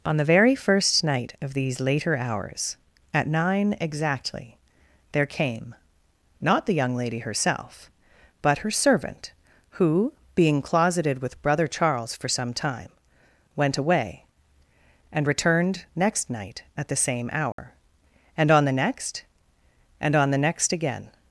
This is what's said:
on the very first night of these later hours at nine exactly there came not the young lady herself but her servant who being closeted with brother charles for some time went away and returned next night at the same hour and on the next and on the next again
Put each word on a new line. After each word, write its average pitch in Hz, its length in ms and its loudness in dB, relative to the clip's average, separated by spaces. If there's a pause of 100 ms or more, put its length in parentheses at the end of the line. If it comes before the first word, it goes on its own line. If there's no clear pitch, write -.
on 151 140 0
the 151 80 2
very 202 300 6
first - 480 2
night 131 380 -2
of 135 120 -6
these 131 260 -2
later 143 380 0
hours 117 580 -6 (380)
at 151 140 0
nine 190 520 0
exactly 147 800 -6 (540)
there 147 140 2
came 120 500 -6 (680)
not 175 260 0
the 208 80 0
young 127 200 0
lady 120 240 -4
herself - 720 -6 (500)
but 147 180 2
her 214 120 -6
servant - 600 0 (380)
who 190 420 2 (220)
being 151 260 4
closeted 165 600 2
with 127 220 -8
brother 151 240 2
charles 131 480 -2
for - 140 -8
some 123 240 -4
time 120 380 -6 (680)
went 143 200 0
away 139 460 -2 (880)
and 147 160 0
returned 175 600 2 (100)
next 190 340 0
night 107 320 -10 (160)
at 147 120 -6
the 139 80 -2
same 120 360 -2
hour 143 400 -6 (640)
and 156 140 4
on 147 140 8
the 139 80 2
next - 500 -4 (760)
and 147 160 0
on 139 140 4
the 139 80 2
next 151 360 0
again 123 360 -6 (220)